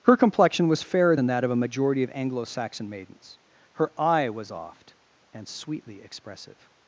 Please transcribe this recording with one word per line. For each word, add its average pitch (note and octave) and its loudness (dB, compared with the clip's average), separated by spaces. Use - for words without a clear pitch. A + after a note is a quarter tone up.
Her B3 8
complexion F#3 4
was D#3 2
fairer F3 2
than C3+ 2
that B2 0
of B2 0
a B2 -2
majority C3 0
of B2 -4
Anglo C3 -6
Saxon A2 -10
maidens. - -16
Her - -2
eye D#3 2
was G#2+ -10
oft, E2 -14
and G#2+ -16
sweetly A#2 -12
expressive. - -20